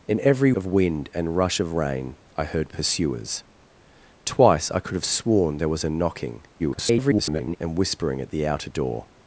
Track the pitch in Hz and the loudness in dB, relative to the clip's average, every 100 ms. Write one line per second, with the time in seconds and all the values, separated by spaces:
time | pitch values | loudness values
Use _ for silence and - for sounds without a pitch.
0 | - 107 139 135 135 117 92 95 92 78 | 0 2 4 4 4 2 2 2 4 0
1 | 69 87 82 85 90 - 85 82 73 65 | -4 -4 -2 2 2 0 0 0 0 -2
2 | 65 65 - - 76 80 76 - 78 - | -6 -12 -10 -6 -4 -2 -4 -4 -4 -2
3 | 78 60 62 - - _ _ _ _ - | -2 -2 -8 -10 -12 _ _ _ _ -20
4 | - _ - - 120 78 - 95 - 90 | -20 _ -4 6 6 6 0 -4 -4 -6
5 | - - 117 107 82 73 80 78 80 80 | -4 -2 2 4 4 0 -2 0 -2 0
6 | 85 - 64 55 - _ 76 64 - 120 | -2 -2 -10 -10 -20 _ -4 -2 0 2
7 | 135 107 - 78 64 85 82 82 95 - | 4 0 0 -4 -4 -6 -4 -2 -2 -2
8 | 80 67 65 80 76 73 - 78 65 57 | -4 -4 -6 -4 -2 -2 -4 -4 -4 -4
9 | - - | -10 -20